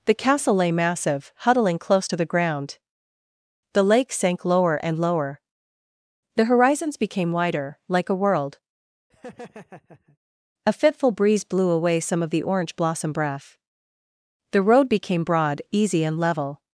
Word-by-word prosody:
The 220 Hz, -, +5 dB
castle 270 Hz, 0 st, +2 dB
lay 180 Hz, -2 st, +2 dB
massive, 170 Hz, -4 st, -1 dB
huddling 240 Hz, -8 st, +2 dB
close 190 Hz, +2 st, +1 dB
to -, -, -4 dB
the 170 Hz, -1 st, -1 dB
ground. 155 Hz, -4 st, -2 dB, 0.9 s
The 200 Hz, -, +4 dB
lake 225 Hz, +6 st, +3 dB
sank 180 Hz, -2 st, -1 dB
lower 180 Hz, -3 st, +2 dB
and 165 Hz, +1 st, -4 dB
lower. 160 Hz, -4 st, -2 dB, 1.0 s
The 225 Hz, -, +4 dB
horizons 275 Hz, +6 st, +3 dB
became 190 Hz, -8 st, -3 dB
wider, 165 Hz, -5 st, -3 dB
like 180 Hz, 0 st, 0 dB
a 200 Hz, -, +1 dB
world; 185 Hz, -8 st, -1 dB, 2.1 s
a 215 Hz, -, +3 dB
fitful 295 Hz, -1 st, +2 dB
breeze 205 Hz, 0 st, +1 dB
blew 185 Hz, -1 st, 0 dB
away 165 Hz, 0 st, +1 dB
some 170 Hz, +1 st, -2 dB
of 160 Hz, -, -5 dB
the 165 Hz, -, 0 dB
orange 185 Hz, -3 st, -3 dB
blossom 165 Hz, -2 st, -2 dB
breath. 145 Hz, -2 st, -6 dB, 0.9 s
The 200 Hz, -1 st, +4 dB
road 255 Hz, +6 st, +5 dB
became 190 Hz, -5 st, -1 dB
broad, 160 Hz, -3 st, 0 dB
easy 205 Hz, -6 st, +1 dB
and 155 Hz, +1 st, -3 dB
level. 150 Hz, -4 st, -3 dB
175 Hz, 145 wpm, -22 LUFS, 160-210 Hz, 2.1 s, The